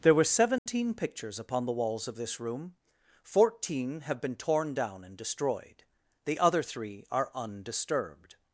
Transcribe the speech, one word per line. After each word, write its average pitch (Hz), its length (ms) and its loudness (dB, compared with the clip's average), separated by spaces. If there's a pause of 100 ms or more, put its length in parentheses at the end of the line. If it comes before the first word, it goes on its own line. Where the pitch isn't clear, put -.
"There 160 140 8
were 156 80 6
seventeen 240 720 2
pictures 113 420 -6
upon 123 300 -2
the 123 40 0
walls 113 360 -2
of 117 80 -8
this 113 240 -6
room; 131 360 -6 (460)
fourteen 160 800 2
have 127 180 -4
been 127 160 -4
torn 156 380 0
down 101 320 -4
and 92 100 -16
destroyed; 113 720 -4 (400)
the 151 160 -2
other 170 220 6
three 107 500 -8
are 131 220 0
undisturbed." 104 1000 -6 (180)